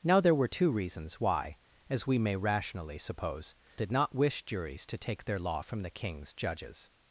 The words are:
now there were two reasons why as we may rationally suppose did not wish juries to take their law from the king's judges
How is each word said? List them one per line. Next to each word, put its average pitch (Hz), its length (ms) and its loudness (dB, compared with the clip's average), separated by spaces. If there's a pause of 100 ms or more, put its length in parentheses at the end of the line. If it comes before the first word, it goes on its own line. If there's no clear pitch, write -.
now 180 160 8
there 170 160 8
were 135 120 4
two 175 240 4
reasons 92 500 -2
why 82 360 2 (320)
as 127 180 -2
we 131 100 4
may 107 180 2
rationally 95 640 -2
suppose - 560 -6 (220)
did 104 180 -2
not 139 220 0
wish 139 280 2
juries 80 440 -6
to - 100 -8
take - 280 -6
their 101 140 -2
law 85 220 -2
from 104 220 -6
the 87 80 -6
king's 78 420 -8
judges - 580 -8 (200)